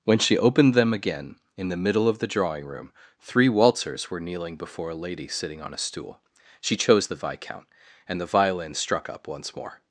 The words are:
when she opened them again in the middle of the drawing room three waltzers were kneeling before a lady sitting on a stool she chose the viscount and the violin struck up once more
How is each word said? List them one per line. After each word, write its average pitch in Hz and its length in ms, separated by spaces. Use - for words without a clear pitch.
when 110 140
she 107 200
opened 123 360
them 117 200
again 73 420
in 92 140
the 87 80
middle 104 320
of 110 100
the 117 80
drawing 80 380
room 67 260
three 127 300
waltzers 110 600
were 87 120
kneeling 85 340
before 82 340
a 82 120
lady 85 260
sitting 78 340
on 71 140
a - 20
stool - 420
she - 160
chose 104 300
the 82 240
viscount - 360
and 90 100
the 87 60
violin 90 480
struck - 380
up - 160
once 73 280
more - 240